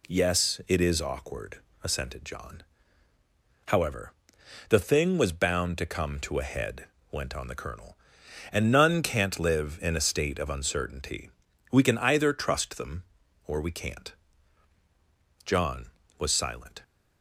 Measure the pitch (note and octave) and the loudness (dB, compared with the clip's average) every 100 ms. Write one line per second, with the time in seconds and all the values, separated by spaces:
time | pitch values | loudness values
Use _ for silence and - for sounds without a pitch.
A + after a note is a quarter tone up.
0 | - F2+ F2+ F2+ - - - F#2 G#2+ E2+ | -2 2 2 2 0 -4 0 4 4 2
1 | C#2 C2 - A#1 G1+ - _ _ - - | -2 -6 -8 -12 -12 -16 _ _ -6 -4
2 | B1+ A#1 - - - - - _ _ _ | -6 -10 -12 -12 -14 -18 -20 _ _ _
3 | _ _ _ _ _ _ - F#2+ D#2+ A#1+ | _ _ _ _ _ _ 0 2 2 -4
4 | - _ _ _ - - - G#2+ - D3 | -14 _ _ _ -20 -20 4 4 6 4
5 | F3 F3+ G#2+ E2 F#2 F2 F2 E2+ E2 - | 6 4 2 2 2 2 0 -2 -4 -2
6 | D2+ C#2+ - C#2+ C#2 C2+ G1+ - - _ | -4 -4 -4 -4 -4 -6 -6 -8 -18 _
7 | _ D2 C2 C#2+ B1+ B1 - A1 - - | _ -8 -8 -8 -8 -10 -10 -12 -18 -20
8 | _ _ - - - G#2+ A2 C3+ D#3 E3+ | _ _ -20 -18 -4 2 6 8 8 4
9 | D3 A2+ G2 - E2 D#2 D2+ D#2+ F2 D#2+ | 0 2 0 2 2 2 0 -4 -2 0
10 | - - D2 C2+ C#2+ C2+ C2+ C#2+ B1+ C2 | 0 0 -2 -4 -6 -4 -4 -4 -6 -10
11 | - - - _ _ _ _ B2+ C3 A2+ | -12 -12 -14 _ _ _ _ 4 4 2
12 | B2 D3+ D3 C#3+ - C#2+ - - B1 D#2+ | 2 4 2 0 -2 -2 -4 -8 -8 -10
13 | - _ _ _ - D2+ D#2+ - C#2 - | -12 _ _ _ -6 -4 -4 -6 -10 -10
14 | - - _ _ _ _ _ _ _ _ | -16 -18 _ _ _ _ _ _ _ _
15 | _ _ _ _ - F#2 D#2+ B1+ A#1+ _ | _ _ _ _ 0 2 2 -4 -12 _
16 | _ _ D2+ - C2 A1+ - - - _ | _ _ -2 0 -2 -8 -16 -20 -20 _
17 | _ _ | _ _